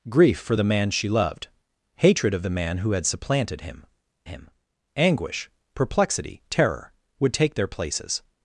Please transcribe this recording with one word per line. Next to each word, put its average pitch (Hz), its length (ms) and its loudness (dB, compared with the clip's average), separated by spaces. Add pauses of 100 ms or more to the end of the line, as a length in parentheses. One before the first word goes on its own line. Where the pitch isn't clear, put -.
Grief 127 300 6
for - 160 -2
the 107 100 2
man 104 260 2
she 101 200 -4
loved, 104 380 -2 (480)
hatred 123 380 4
of 90 80 -4
the 95 80 -2
man 90 280 -2
who 104 140 0
had 90 140 0
supplanted 123 560 -4
him 76 240 -14 (420)
him, - 220 -16 (460)
anguish, 147 540 0 (240)
perplexity, - 800 -2
terror, 98 420 0 (260)
would 131 140 2
take 156 220 0
their 101 120 0
places. - 540 -6 (240)